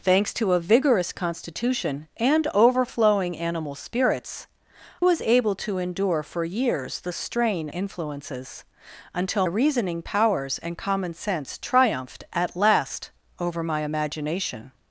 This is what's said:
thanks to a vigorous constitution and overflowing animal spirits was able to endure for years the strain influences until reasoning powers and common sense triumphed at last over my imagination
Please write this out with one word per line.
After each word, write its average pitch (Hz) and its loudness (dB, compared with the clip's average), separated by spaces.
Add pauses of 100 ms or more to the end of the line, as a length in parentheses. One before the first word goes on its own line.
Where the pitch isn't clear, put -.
thanks 196 2
to 196 0
a 180 4
vigorous 208 4
constitution 170 -4 (100)
and 294 2
overflowing 214 4
animal 165 -2
spirits - -2 (520)
was 349 4
able 220 2
to 190 -4
endure 180 0
for 165 -4
years 175 -2
the 135 -6
strain 208 -2
influences 151 -6 (500)
until 185 0
reasoning 190 2
powers 185 0
and 170 -6
common 196 -2
sense 165 -4
triumphed 180 0 (100)
at 175 0
last 190 2 (300)
over 170 -2
my 156 -2
imagination 151 -4 (180)